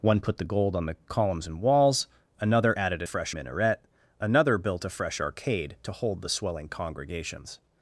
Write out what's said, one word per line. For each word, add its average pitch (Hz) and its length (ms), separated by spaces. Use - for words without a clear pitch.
One 107 180
put 104 180
the 90 80
gold 101 300
on 85 100
the 80 100
columns 92 400
and 82 140
walls; 139 460
another 113 380
added 92 260
a 85 60
fresh 85 300
minaret; 82 520
another 120 380
built 90 260
a 95 60
fresh 85 300
arcade 78 640
to 101 80
hold 98 300
the 90 80
swelling 82 380
congregations. 82 920